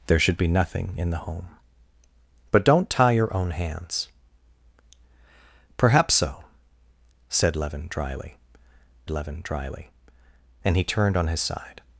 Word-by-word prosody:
There 80 - +4
should 85 +1 +3
be 90 - 0
nothing 95 +3 -1
in 90 - -3
the 85 - -4
home. 85 +2 -10 1.0
But - - +4
don't 155 +6 +5
tie 125 -2 +4
your 115 -1 +1
own 90 -2 -3
hands." 85 0 -5 1.7
"Perhaps - - +6
so," - - +2 0.8
said 85 -3 +3
Levin 75 +1 -7
dryly 70 -5 -8 0.7
Levin 75 +1 -7
dryly, 70 -5 -9 0.7
and 95 -3 +2
he 90 - +2
turned 100 0 0
on 85 -2 0
his 80 -1 -1
side. - - -5
85 Hz, 130 wpm, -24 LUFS, 80-95 Hz, 1.7 s, Perhaps